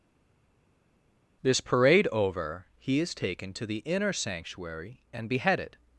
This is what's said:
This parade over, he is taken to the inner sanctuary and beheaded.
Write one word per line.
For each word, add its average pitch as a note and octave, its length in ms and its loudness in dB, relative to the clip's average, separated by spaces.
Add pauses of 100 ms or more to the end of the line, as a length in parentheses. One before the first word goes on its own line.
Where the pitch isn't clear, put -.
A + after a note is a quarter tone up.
(1400)
This C3 180 4
parade C#3+ 480 6
over, F#2 580 -2 (120)
he C3+ 220 0
is F3 140 -4
taken F#2+ 400 -6
to A#2+ 120 -8
the G#2+ 200 -4
inner G3 260 -2
sanctuary E2+ 920 -8 (120)
and A2+ 160 -8
beheaded. C3 480 0 (200)